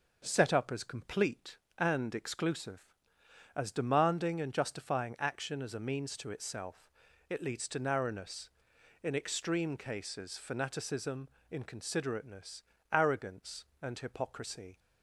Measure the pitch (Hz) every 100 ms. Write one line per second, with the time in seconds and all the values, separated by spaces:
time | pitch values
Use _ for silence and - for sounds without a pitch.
0 | _ _ - - 156 147 - 120 - 127
1 | - 196 202 - - - _ - 170 147
2 | 120 110 - - 165 156 - 92 - _
3 | _ _ - - - - 117 - 123 139
4 | 165 170 170 165 143 156 - - - 135
5 | 120 120 143 - - 143 123 107 117 139
6 | 139 - 113 104 - 113 92 - _ _
7 | - _ _ 175 151 117 - 139 131 135
8 | 123 104 92 - - _ _ _ - _
9 | 170 139 - - - 170 165 139 - 104
10 | - - 92 - - 123 135 - - 139
11 | 147 131 135 _ _ 151 120 117 - 165
12 | 139 113 117 98 - - _ _ _ 156
13 | 156 127 104 92 - - - _ 135 117
14 | 127 - 131 - 127 - 92 92 _ _